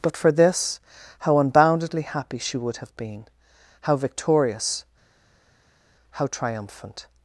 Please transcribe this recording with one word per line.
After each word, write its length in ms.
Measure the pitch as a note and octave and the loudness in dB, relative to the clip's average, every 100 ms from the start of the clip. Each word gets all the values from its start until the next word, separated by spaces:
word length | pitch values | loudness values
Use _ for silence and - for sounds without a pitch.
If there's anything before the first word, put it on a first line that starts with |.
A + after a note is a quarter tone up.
But 160 | E3 - | -4 2
for 140 | E3 | 2
this, 480 | D3+ E3+ - - - _ - - - | 6 4 4 -6 -8 _ -20 -20 -8
how 180 | - D3 | 2 2
unboundedly 640 | C#3 D3+ D#3+ E3 E3 E3 | 6 6 6 2 -4 -8
happy 360 | D3+ D3+ C3 A#2+ | -8 -10 -8 -10
she 180 | - C3 | -8 -6
would 200 | A#2+ - | -6 -8
have 180 | A#2+ - | -16 -14
been 300 | A2+ G#2 - _ _ _ _ _ | -14 -14 -18 _ _ _ _ _
how 120 | - | -2
victorious, 880 | C#3+ C3 - - D#3 B2+ G#2+ - - _ _ _ _ _ _ _ _ _ _ _ _ _ | 0 0 -4 2 2 2 -2 -6 -8 _ _ _ _ _ _ _ _ _ _ _ _ _
how 140 | - C#3+ | -6 -6
triumphant! 800 | - B2 A2 G2+ - G2+ - - _ | -4 -6 -6 -12 -16 -18 -18 -20 _